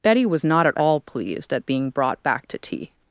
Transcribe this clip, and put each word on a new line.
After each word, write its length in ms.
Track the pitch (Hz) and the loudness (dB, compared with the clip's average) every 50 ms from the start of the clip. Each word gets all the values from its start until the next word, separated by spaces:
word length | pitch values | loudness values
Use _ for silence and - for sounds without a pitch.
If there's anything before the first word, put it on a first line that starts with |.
| - | 4
Betty 220 | 214 226 254 254 | 4 2 4 2
was 180 | 214 165 151 - | 0 0 0 2
not 220 | 156 160 165 165 | 2 2 4 4
at 120 | 151 - | 2 2
all 220 | - 151 156 156 147 | 2 2 2 2 0
pleased 540 | _ - - 120 - 98 82 - - - 143 | _ -8 -8 -8 -6 -6 -6 -8 -6 -6 -6
at 120 | 123 - | -6 -4
being 240 | - 135 131 135 131 | -4 -2 -2 -2 -4
brought 300 | - 139 135 131 - _ _ | -2 -2 -2 -2 -2 _ _
back 240 | 143 120 123 _ | -2 -2 -2 _
to 100 | - - | -12 -14
tea. 340 | - - - - - - - _ _ _ _ | -12 -10 -10 -10 -10 -10 -14 _ _ _ _